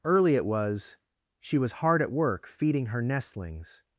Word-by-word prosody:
Early 175 -2 +5
it - - +1
was 105 -1 -3 0.4
she 150 - -1
was 125 -5 0
hard 165 0 +3
at - - -1
work 150 +4 -1
feeding 150 -4 -1
her 120 +2 -4
nestlings. 100 -11 -5
130 Hz, 165 wpm, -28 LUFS, 105-155 Hz, 0.4 s, Early